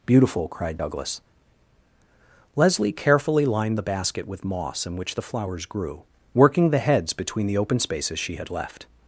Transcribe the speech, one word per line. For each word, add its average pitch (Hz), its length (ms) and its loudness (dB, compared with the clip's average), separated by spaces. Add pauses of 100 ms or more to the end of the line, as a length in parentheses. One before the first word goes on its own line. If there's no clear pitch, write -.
"Beautiful!" 123 420 4
cried 80 320 -6
Douglas. 76 440 -6 (1300)
Leslie 185 380 2
carefully 147 520 2
lined 110 320 0
the 107 60 -4
basket 95 440 -4
with 95 180 -10
moss 90 420 -6
in 87 80 -8
which 92 200 -8
the - 80 -4
flowers 92 420 -6
grew, 78 380 -6 (320)
working 147 360 6
the 143 80 2
heads 113 340 0
between 101 340 -4
the 101 100 0
open 104 220 0
spaces 78 400 -6
she 87 180 -6
had 80 140 -10
left. - 360 -8 (200)